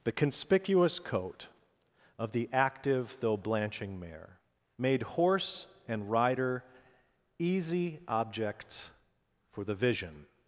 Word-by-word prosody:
The 115 - +1
conspicuous 175 - +4
coat 95 - -5 0.7
of 115 -1 -4
the 120 0 -1
active 135 -1 +1
though 110 -3 +2
blanching 105 -1 -3
mare 85 -3 -15 0.4
made 130 0 +2
horse 185 - +2 0.2
and 105 -3 -4
rider 125 +2 +2 0.8
easy 175 -2 0
objects 110 -1 -3 0.6
for 100 - -8
the 105 0 -2
vision. 95 -10 -1
125 Hz, 105 wpm, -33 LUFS, 110-165 Hz, 0.8 s, conspicuous